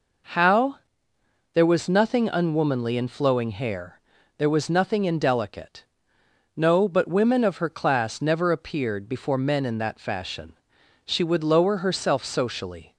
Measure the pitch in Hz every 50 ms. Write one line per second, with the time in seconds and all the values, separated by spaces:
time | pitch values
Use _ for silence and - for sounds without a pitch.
0 | _ _ _ _ _ - - 175 175 185 196 226 254 277 269 _ _ _ _ _
1 | _ _ _ _ _ _ _ _ _ _ _ 165 170 165 170 160 - - 180 196
2 | 220 220 - 247 233 202 - 175 175 165 151 156 156 147 135 123 117 117 120 120
3 | 123 123 - - 143 135 127 123 117 113 104 98 135 117 101 90 87 87 - _
4 | _ _ _ _ _ _ _ _ 151 147 151 156 143 - 165 180 190 - 226 208
5 | 196 180 165 156 151 135 127 120 107 - - 87 78 _ _ - _ _ _ _
6 | _ _ _ _ _ _ _ _ _ _ _ 151 160 165 170 185 208 202 160 185
7 | - - 165 196 220 240 254 254 233 202 170 - 175 151 _ - - 151 139 123
8 | 113 110 - - 147 156 160 165 175 175 165 - - - - 151 131 113 104 101
9 | 101 110 131 120 - - 135 131 131 143 147 143 139 123 113 110 110 110 - -
10 | - - 104 92 90 - - - 78 78 - _ _ _ _ _ _ _ _ _
11 | _ - - - 180 160 170 170 156 156 156 165 175 196 208 185 175 190 165 -
12 | - 185 147 127 - - - 156 127 113 - - 98 90 87 85 78 _ _